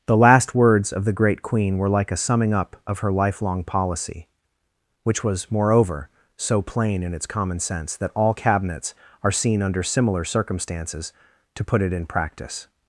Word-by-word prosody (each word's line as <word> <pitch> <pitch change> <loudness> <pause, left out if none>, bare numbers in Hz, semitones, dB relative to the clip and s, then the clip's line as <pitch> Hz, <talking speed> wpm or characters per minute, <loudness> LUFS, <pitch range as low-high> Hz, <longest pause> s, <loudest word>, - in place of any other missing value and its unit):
The 115 - +4
last 120 +2 +8
words 110 -4 +5
of 95 +2 -4
the 110 - +1
great 105 0 +1
queen 100 -5 -1
were 100 +1 0
like 100 0 +1
a 95 - -2
summing 115 +1 +2
up 100 -3 -2
of 100 -2 -4
her 100 - -1
lifelong 95 -1 -1
policy, 85 -2 -4 0.8
which 110 +1 -1
was, 95 -3 -3
moreover, 105 -8 +2 0.3
so 100 - 0
plain 105 -4 -2
in 85 0 -6
its 80 - -6
common 95 -4 -4
sense 85 -4 -4
that - - -5
all 110 +1 +3
cabinets 100 -7 -1 0.3
are 100 - +1
seen 110 -1 +1
under 95 -2 -2
similar 100 -7 +1
circumstances 85 -6 -4 0.4
to - - -6
put - - +1
it 95 -1 -1
in 85 -2 -4
practice. 85 -2 -6
100 Hz, 175 wpm, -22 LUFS, 90-110 Hz, 0.8 s, last